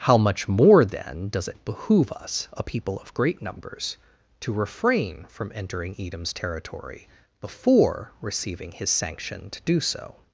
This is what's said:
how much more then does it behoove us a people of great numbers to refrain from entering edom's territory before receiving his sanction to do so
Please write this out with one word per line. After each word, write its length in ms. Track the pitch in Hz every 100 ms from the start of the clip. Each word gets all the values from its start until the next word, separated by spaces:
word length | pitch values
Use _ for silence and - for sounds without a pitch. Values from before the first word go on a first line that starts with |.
how 120 | - 120
much 300 | 104 98 -
more 360 | 98 175 196
then 440 | 104 - - 69 98
does 180 | 110 98
it 160 | -
behoove 480 | - - - 214 120
us 360 | - - - -
a 100 | -
people 360 | - 117 - 98
of 140 | -
great 280 | - 135 180
numbers 560 | 95 - - - - - _ _ _ _
to 140 | -
refrain 720 | 104 104 - 233 247 104 76 -
from 240 | - 104
entering 400 | 110 92 90 87 95
edom's 320 | 92 87 85
territory 760 | - 90 82 - 76 65 - - _ _ _
before 720 | - - 247 262 110 - 104 _
receiving 500 | 107 - - 85 85
his 180 | - 98
sanction 600 | - 82 82 - 95 92
to 100 | - -
do 160 | 170
so 380 | - - - - _